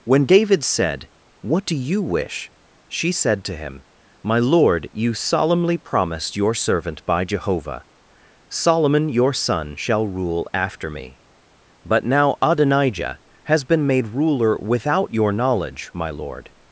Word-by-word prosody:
When 135 +4 +4
David 195 -1 +5
said, - - 0 0.3
"What 185 +6 -1
do 170 - -1
you 155 +9 -2
wish?" 485 - -4 0.3
she 170 - -2
said 110 - 0
to 95 - -6
him, 70 -3 -12 0.4
"My 110 +4 +1
lord, 120 - +3
you 115 +2 -1
solemnly 170 +9 +1
promised 85 - -3
your 105 +2 +1
servant 110 - -2
by - - 0
Jehovah: - - -4 0.6
'Solomon 155 -2 +2
your 125 0 +2
son 80 - -2
shall 110 - 0
rule 90 -3 -4
after - - -3
me.' 65 -4 -13 0.6
But - - +1
now 140 +3 +3
Adonijah 140 - +1 0.2
has 155 -2 +2
been 155 +1 +2
made 130 -4 +1
ruler 125 -3 +1
without 120 - -1
your 110 -2 +1
knowledge, 120 -3 -2
my 85 -2 -5
lord! 75 - -11
125 Hz, 140 wpm, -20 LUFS, 100-155 Hz, 0.6 s, David